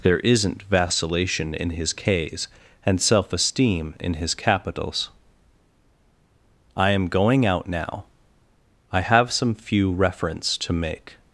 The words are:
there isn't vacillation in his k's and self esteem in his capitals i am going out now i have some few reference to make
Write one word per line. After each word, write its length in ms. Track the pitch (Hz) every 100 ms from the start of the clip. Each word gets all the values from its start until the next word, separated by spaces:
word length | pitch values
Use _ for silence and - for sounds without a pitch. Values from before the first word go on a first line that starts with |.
there 180 | 92 87
isn't 440 | 113 120 98 -
vacillation 880 | - 92 87 - 82 85 92 - 80
in 180 | 76 85
his 220 | 82 80
k's 540 | - - 92 78 80 - - - _
and 160 | - 92
self 300 | - 107 95
esteem 640 | 87 - - 127 87 80 -
in 160 | 90
his 180 | 80 82
capitals 760 | - - 98 - - - - - - _ _ _ _ _ _ _ _ _ _ _ _ _ _ _
i 160 | - 95
am 160 | 98 90
going 380 | 92 104 135
out 220 | 113 90 -
now 380 | 85 - - - _ _ _ _ _ _ _ _
i 100 | 92
have 320 | 90 117 120
some 220 | - 123
few 380 | 110 - 104 95
reference 640 | 90 92 - 85 82 - -
to 160 | -
make 460 | 85 80 - - - _